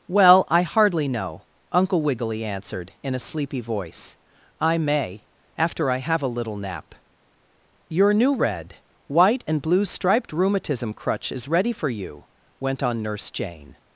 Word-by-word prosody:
Well, 185 -1 +8
I 170 +2 +5
hardly 180 -6 +3
know," 125 -4 -4 0.3
Uncle 180 -1 +3
Wiggily 115 -6 -2
answered, 95 -3 -7
in 135 -2 -2
a - - -2
sleepy 140 +1 -5
voice. 105 -7 -7 0.4
"I 165 +1 +2
may, 145 - -1 0.3
after 160 -3 0
I 125 - +1
have 160 +3 -1
a - - +1
little 120 -4 -4
nap." 95 -6 -8 0.9
"Your 195 +5 +4
new 250 +7 +4
red, - - -2 0.3
white 185 - +4
and 155 -1 0
blue 180 +7 +2
striped 195 +2 0
rheumatism 155 - 0
crutch - - -3
is 130 0 -7
ready 180 +9 +2
for 160 -10 -3
you," 95 - -8 0.3
went 135 0 -3
on 120 -4 -1
Nurse 105 -1 -6
Jane. 80 -6 -8
145 Hz, 155 wpm, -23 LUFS, 115-180 Hz, 0.9 s, Well